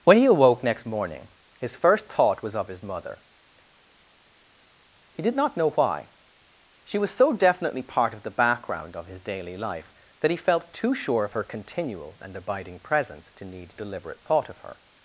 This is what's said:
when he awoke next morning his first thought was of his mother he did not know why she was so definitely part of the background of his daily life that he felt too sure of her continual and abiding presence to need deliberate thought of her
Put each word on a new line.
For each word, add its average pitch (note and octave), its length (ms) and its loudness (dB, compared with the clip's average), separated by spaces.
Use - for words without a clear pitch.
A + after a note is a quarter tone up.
when F#3+ 140 10
he B3+ 80 6
awoke C#3 380 6
next A#2 240 -2
morning F#2+ 400 -6
his - 160 -8
first G3 320 4
thought A2 340 2
was G#2+ 140 -6
of G2 140 -4
his F#2 120 -12
mother F2+ 400 -10
he - 80 -12
did A3+ 140 -2
not C#4 220 -2
know D#3+ 140 2
why F2+ 360 0
she - 120 -4
was G3+ 140 0
so C#4+ 220 4
definitely F3+ 500 0
part A#2 300 0
of G#2+ 100 -16
the G#2+ 80 -8
background G2 640 -2
of E2+ 120 -10
his F#2 120 -14
daily F#2 380 -8
life F#2+ 360 -10
that - 100 2
he E3+ 60 -2
felt - 360 0
too B3+ 220 -2
sure A#2 300 0
of G2+ 80 -8
her G#2+ 100 -2
continual G#2 760 -8
and F#2+ 160 -14
abiding F#2 420 -8
presence B2 540 -2
to - 120 -16
need F#2 300 -14
deliberate F#2+ 480 -10
thought D#3 260 0
of - 100 -18
her - 200 -16